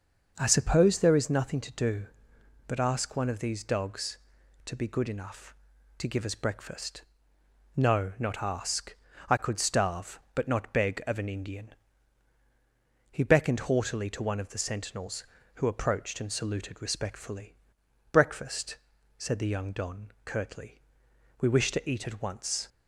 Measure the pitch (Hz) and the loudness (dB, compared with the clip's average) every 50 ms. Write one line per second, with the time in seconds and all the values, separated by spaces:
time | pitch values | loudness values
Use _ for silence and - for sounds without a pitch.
0 | _ _ _ _ _ _ _ - 131 117 - 147 - - 147 160 175 202 190 - | _ _ _ _ _ _ _ -2 4 4 4 4 6 6 8 8 8 8 6 6
1 | - 170 156 151 131 - 143 139 131 - - 139 - - - - - 117 107 101 | 6 8 8 6 4 2 0 0 0 0 -4 -6 -6 -6 -6 -2 -2 0 0 -2
2 | 101 - - - - - - - - - - - - - 127 127 127 123 131 127 | -6 -10 -16 -20 -20 -20 -20 -20 -20 -20 -20 -20 -8 -6 -2 0 0 0 0 -2
3 | - - - 139 127 127 117 107 123 117 113 104 - - 117 101 98 98 104 - | -4 -4 -4 -2 -2 -2 -2 -2 -4 -4 -4 -4 -2 0 0 0 0 -2 -6 -6
4 | - - - - _ _ _ _ _ _ _ _ - - - 123 120 110 - 131 | -8 -8 -8 -12 _ _ _ _ _ _ _ _ -12 -12 -6 -6 -6 -2 0 -2
5 | 123 117 104 101 92 98 - - - - - - - _ _ _ _ _ - - | -2 -2 -4 -8 -8 -12 -14 -16 -18 -20 -20 -20 -20 _ _ _ _ _ -10 -8
6 | - 120 - 120 107 107 - - - 110 101 - - - - - - - - - | -6 -2 -2 -2 -2 -2 -4 -2 -2 -2 -2 -4 -12 -14 -12 -10 -10 -12 -12 -14
7 | - _ _ _ _ _ _ _ _ _ _ _ _ _ _ 139 131 120 110 104 | -20 _ _ _ _ _ _ _ _ _ _ _ _ _ _ 2 4 4 4 4
8 | 95 95 98 120 120 104 98 - 110 101 92 85 - - - - - - - _ | 0 -4 -4 -4 -4 -4 -4 -4 -4 -4 -4 -4 -4 -6 -6 -6 -6 -10 -20 _
9 | _ - - - - - 131 - - - 113 - - - - 120 101 92 87 87 | _ -20 -20 -20 0 0 0 2 2 -2 -2 -2 -2 0 2 2 2 2 0 -4
10 | 95 - - - _ _ _ 127 123 127 127 110 - - - 120 104 98 95 - | -10 -12 -16 -18 _ _ _ -4 0 0 0 -2 -2 0 2 2 2 2 0 -4
11 | - - 113 110 101 101 98 98 95 98 95 101 107 110 - _ _ _ _ _ | -6 -4 -4 -4 -4 -4 -4 -6 -6 -8 -8 -10 -12 -16 -20 _ _ _ _ _
12 | _ _ _ _ _ _ _ _ _ _ _ _ _ _ _ _ _ _ _ _ | _ _ _ _ _ _ _ _ _ _ _ _ _ _ _ _ _ _ _ _
13 | _ _ - - 135 - 160 151 - - 123 113 - - 131 127 113 - - 110 | _ _ -2 -2 6 8 6 6 8 2 0 0 2 2 2 2 2 2 -2 -2
14 | 101 101 - - 110 107 104 101 98 - - 101 - - 113 101 104 - - 104 | -4 -4 -4 -4 -2 -2 -2 -2 -4 -6 -6 -6 -4 -2 -4 -4 -6 -8 -10 -10
15 | 92 95 - - - - - - _ _ _ - 131 117 104 - - 127 104 - | -10 -8 -10 -12 -12 -16 -20 -20 _ _ _ 0 0 0 0 0 0 0 0 0
16 | - - - - 110 104 - - 117 107 104 98 - - - - 110 101 - - | -4 -10 -8 -8 -6 -6 -4 -4 -4 -2 -4 -4 -6 -8 -12 -10 -6 -6 -4 -4
17 | 110 101 - - - - 104 98 101 - _ _ _ _ _ _ _ _ _ _ | -4 -6 -6 -10 -10 -10 -10 -10 -10 -16 _ _ _ _ _ _ _ _ _ _
18 | _ _ - 156 143 - - - 139 131 - - - - - - _ _ _ _ | _ _ 8 8 8 8 2 -12 -10 -8 -8 -8 -8 -8 -12 -16 _ _ _ _
19 | _ _ _ _ - - 123 101 110 104 104 95 95 98 95 - 95 87 92 101 | _ _ _ _ -2 -2 -2 0 0 -2 -2 -2 -4 -6 -4 -6 -6 -6 -8 -12
20 | 107 107 - _ _ - - 110 95 - - - - 110 - _ _ _ _ _ | -14 -18 -20 _ _ -4 -4 -4 -4 -4 -10 -16 -16 -16 -18 _ _ _ _ _
21 | _ _ _ _ _ _ _ - - 123 117 131 120 - - - - 151 131 110 | _ _ _ _ _ _ _ 0 2 4 4 4 4 4 -2 -2 -2 -2 -4 -4
22 | - 123 110 101 - 98 92 - - - - - - - _ _ _ | -4 -8 -8 -6 -6 -6 -6 -6 -6 -4 -4 -4 -6 -10 _ _ _